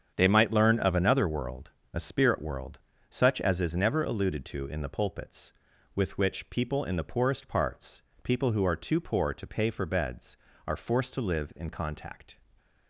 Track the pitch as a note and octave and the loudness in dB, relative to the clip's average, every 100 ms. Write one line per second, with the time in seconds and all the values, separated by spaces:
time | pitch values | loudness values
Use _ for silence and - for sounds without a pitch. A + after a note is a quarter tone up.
0 | _ - F#2+ G#2+ A2+ G#2+ A2 A2+ F#2+ E2+ | _ 2 6 6 6 4 4 4 2 4
1 | F#2+ C3+ F2+ D2+ B1 C2 - _ _ - | 4 4 2 -2 -4 -8 -14 _ _ -4
2 | - - C3 G2+ D#2 C2+ C2+ - _ _ | -2 2 4 2 -2 -6 -8 -14 _ _
3 | _ - B2+ - - F2+ F2 E2+ G2+ D3 | _ 2 2 4 0 2 0 2 2 0
4 | - A2 F#2+ D2+ C2 C#2+ C#2 D#2 C#2+ - | -2 0 0 0 -6 -6 -6 -4 -4 -2
5 | G#2 - - - - _ _ _ _ - | -4 -4 -10 -10 -12 _ _ _ _ -2
6 | F#2+ - F#2+ - - - A#2+ C#3 E2+ F2+ | -2 2 0 0 -6 -4 -2 -2 -2 -2
7 | - A#2+ B2+ C3+ - F#2 C2+ - - - | -2 0 0 0 -2 -2 -2 -4 -10 -12
8 | _ _ - B2 C3 G#2+ F#2 E2 - D#3+ | _ _ -2 0 2 2 2 0 0 -2
9 | - G#2 D2+ C#2+ - - A2 - F2 F#2 | 0 0 0 -2 -8 -2 -2 -2 -2 0
10 | C2+ B1+ - - _ _ - D#2 - A#2+ | -2 -6 -14 -18 _ _ -6 -6 0 0
11 | C3 - G#2+ D#2+ D2 - E2 - D#2 D2 | 0 -4 -2 -2 -4 -8 -8 -4 -6 -6
12 | - - - - _ _ _ _ | -12 -16 -20 -20 _ _ _ _